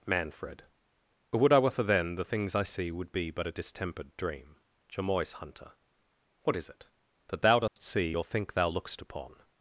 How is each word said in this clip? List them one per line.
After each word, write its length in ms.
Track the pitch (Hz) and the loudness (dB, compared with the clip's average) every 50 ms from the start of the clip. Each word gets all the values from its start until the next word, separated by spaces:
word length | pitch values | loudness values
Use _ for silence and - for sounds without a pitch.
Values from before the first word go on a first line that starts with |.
| _ | _
"MANFRED. 560 | 101 95 90 82 76 - - - 71 71 - - _ _ _ _ _ _ _ _ _ _ _ _ _ | 0 0 0 0 -4 -8 -10 -12 -12 -12 -14 -20 _ _ _ _ _ _ _ _ _ _ _ _ _
would 220 | - 113 131 147 151 | 2 4 6 8 8
I 60 | 139 | 8
were 100 | 127 131 | 6 4
for 140 | - - 113 | 2 2 2
then 320 | 98 104 92 85 87 90 | 4 4 4 4 0 -2
the 100 | 87 - | -4 -4
things 300 | - - 107 104 95 - | -2 -2 -2 -2 2 2
I 80 | 104 98 | 0 0
see 280 | - - - 90 85 | 0 -2 -4 -4 -4
Would 200 | 85 90 92 - | -4 -6 -6 -4
be 180 | - 95 85 82 | -2 -2 -2 -2
but 160 | 78 87 85 | -4 -4 -4
a 40 | 85 | -4
distempered 640 | 80 - 85 - - - 95 90 80 - - - _ | -4 -6 -8 -6 -6 -4 -6 -6 -6 -8 -12 -14 _
dream. 400 | - 95 85 76 67 67 73 78 _ _ _ _ _ _ _ | -6 -6 -4 -4 -6 -14 -20 -20 _ _ _ _ _ _ _
"CHAMOIS 440 | - - 95 98 95 90 80 - - | -8 -4 0 0 2 0 0 -2 -6
HUNTER. 400 | - - 76 - - - - - _ _ _ _ _ _ _ _ _ _ _ _ _ | -12 -14 -14 -14 -16 -18 -18 -20 _ _ _ _ _ _ _ _ _ _ _ _ _
What 140 | _ 160 117 | _ -2 0
is 140 | - - - | 0 -6 -10
it? 180 | - _ - _ _ _ _ _ _ _ _ | -16 _ -20 _ _ _ _ _ _ _ _
That 140 | - - 85 | -8 -4 4
thou 180 | - 107 117 | 6 6 6
dost 260 | 120 113 107 _ - - | 6 4 0 _ -6 -8
see, 320 | - - 110 87 82 80 | -2 0 0 0 2 0
or 100 | 85 82 | -2 -2
think 300 | - - 110 101 - - | -2 -4 -4 -4 -2 0
thou 160 | 90 87 85 | 0 0 0
look'st 320 | 82 90 - - - - | 0 -2 -6 -6 -12 -12
upon? 360 | - _ - 76 69 65 - - _ _ _ _ | -12 _ -12 -12 -12 -12 -18 -20 _ _ _ _